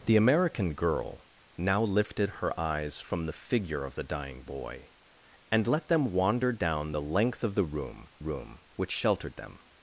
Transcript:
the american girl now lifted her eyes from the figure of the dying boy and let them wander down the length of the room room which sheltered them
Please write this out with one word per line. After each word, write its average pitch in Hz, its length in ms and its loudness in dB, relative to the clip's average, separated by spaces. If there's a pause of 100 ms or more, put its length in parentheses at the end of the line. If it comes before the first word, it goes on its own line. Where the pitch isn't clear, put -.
the 110 100 6
american 117 560 4
girl 69 540 -2 (300)
now 95 260 2
lifted 104 480 2 (100)
her - 180 -2
eyes 76 400 -2
from 85 280 -4
the 78 60 -4
figure 80 500 -2
of 67 100 -6
the 78 100 -4
dying 69 380 -6
boy 65 480 -8 (640)
and 110 160 4
let 143 220 0
them 151 220 4
wander 110 400 2
down 78 420 -2
the 76 100 -2
length 98 420 0
of 104 100 0
the 98 120 4
room 65 420 -6 (100)
room 65 400 -6 (160)
which 95 160 -2
sheltered 98 440 -2
them 53 240 -12 (240)